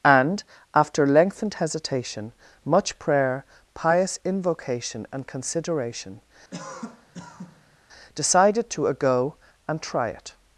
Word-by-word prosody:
And, 145 +9 +6 0.3
after 150 0 +4
lengthened 175 +8 +4
hesitation, 135 - -5 0.3
much 175 +9 +2
prayer, 135 -3 0 0.3
pious 180 +3 +2
invocation, 150 - -3
and 135 -1 -9
consideration, 135 - -5 1.9
decided 200 +9 +4
to 150 - -1
ago 130 +1 +1 0.3
and 155 0 -4
try - - -2
it. - - -12
150 Hz, 90 wpm, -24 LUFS, 130-175 Hz, 1.9 s, And